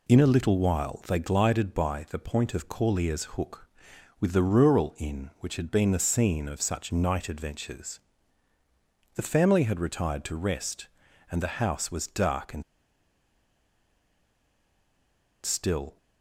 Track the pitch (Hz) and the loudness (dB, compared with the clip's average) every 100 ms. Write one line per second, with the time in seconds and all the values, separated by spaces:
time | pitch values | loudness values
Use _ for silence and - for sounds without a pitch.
0 | - 123 143 127 113 92 92 80 71 - | 8 8 8 4 4 2 2 0 -2 -8
1 | - 90 82 95 110 113 101 92 78 73 | -4 -4 0 2 4 2 -2 -2 -2 -4
2 | 78 80 - 117 117 90 - - 113 95 | -8 -10 -4 -2 -2 -4 -8 -4 0 0
3 | 85 78 - - 78 - - _ - - | -2 -4 -6 -8 -8 -10 -20 _ -20 -20
4 | - _ 98 92 92 110 147 131 73 - | -20 _ 0 2 4 6 6 4 0 -4
5 | 76 69 69 _ 90 - 82 104 101 92 | -8 -6 -12 _ -10 -8 -2 2 2 2
6 | - - 113 78 73 71 - 90 - 87 | 0 2 2 0 -4 -6 -6 -6 -2 0
7 | 90 92 - 78 78 73 - 62 - - | 0 0 -4 -8 -8 -10 -12 -12 -14 -18
8 | _ _ _ _ _ _ _ _ _ _ | _ _ _ _ _ _ _ _ _ _
9 | _ - - 151 185 190 117 90 82 - | _ -10 0 2 4 4 2 0 -2 -2
10 | 85 73 - 80 98 73 - - - _ | -2 -2 -6 -4 -4 -4 -6 -10 -16 _
11 | _ _ _ 87 85 - 110 73 - 82 | _ _ _ -4 -4 -2 -2 -2 -6 -6
12 | - - 90 69 - 76 - _ _ _ | -8 -2 0 -2 -8 -14 -14 _ _ _
13 | _ _ _ _ _ _ _ _ _ _ | _ _ _ _ _ _ _ _ _ _
14 | _ _ _ _ _ _ _ _ _ _ | _ _ _ _ _ _ _ _ _ _
15 | _ _ _ _ - - 98 78 69 _ | _ _ _ _ -6 -4 -2 -2 -4 _
16 | _ _ | _ _